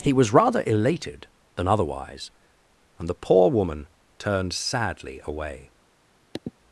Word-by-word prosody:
He 145 - +3
was 130 -5 +3
rather - - +5
elated 105 -1 -1 0.3
than - - -4
otherwise, - - -2 0.7
and 85 - -10
the 90 - -3
poor 90 0 +4
woman 80 -9 -2 0.3
turned 95 -3 -3
sadly 90 - -4
away. 75 0 -10
95 Hz, 115 wpm, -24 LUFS, 85-105 Hz, 0.7 s, rather